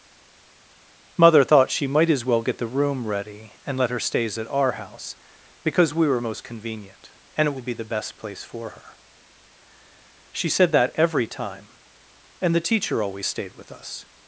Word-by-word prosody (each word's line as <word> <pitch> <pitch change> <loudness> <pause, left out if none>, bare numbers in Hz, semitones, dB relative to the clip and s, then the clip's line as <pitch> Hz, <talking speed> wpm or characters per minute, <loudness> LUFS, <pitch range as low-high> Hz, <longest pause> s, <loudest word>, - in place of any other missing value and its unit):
Mother 165 -4 +8
thought 135 -1 +6
she 140 - 0
might 155 +5 +3
as 135 -6 +2
well 120 -2 +2
get - - -3
the 120 - -3
room 135 0 -1
ready 105 +1 -7
and 140 -2 -4
let 130 -2 +1
her 125 -1 -3
stays 115 -2 -1
at 110 0 -6
our 140 -2 +1
house, - - -10 0.5
because 160 -1 +3
we 165 -1 +3
were 130 -4 +1
most 115 -2 -6
convenient, 110 -3 -11 0.2
and 155 -1 +3
it 145 - -3
would 130 -2 -10
be 125 - -3
the 115 -1 -7
best 110 -1 -5
place 105 -3 -10
for 115 -1 -10
her. - - -20 1.3
She - - -2
said 180 -3 +4
that 130 -4 +4
every 160 -6 +2
time, - - -9 0.7
and 175 -2 +2
the 170 - +3
teacher 175 - 0
always 100 -1 -4
stayed - - -4
with - - -19
us. - - -11
125 Hz, 180 wpm, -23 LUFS, 110-150 Hz, 1.3 s, Mother